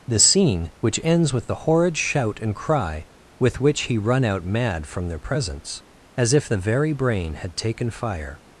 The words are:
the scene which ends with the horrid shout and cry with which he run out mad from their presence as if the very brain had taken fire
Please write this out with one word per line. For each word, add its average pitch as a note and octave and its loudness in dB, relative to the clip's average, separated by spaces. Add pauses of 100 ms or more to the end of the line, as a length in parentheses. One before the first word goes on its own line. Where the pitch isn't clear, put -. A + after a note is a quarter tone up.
the A2+ 0
scene G2+ 4
which A2+ 0
ends E3 4
with A#2+ -2
the G2 -4
horrid E3 2
shout A#2 -2
and G#2+ -2
cry E2+ -2 (340)
with B2 2
which C#3+ 2
he A#2+ -2
run B2 2
out G2 0
mad F#2+ -2
from F2+ -6
their E2 -6
presence F2+ -6 (340)
as A#2+ 2
if D3 4
the A2 0
very B2 0
brain G#2+ -2
had F#2 -10
taken A2+ -4
fire E2 -8 (180)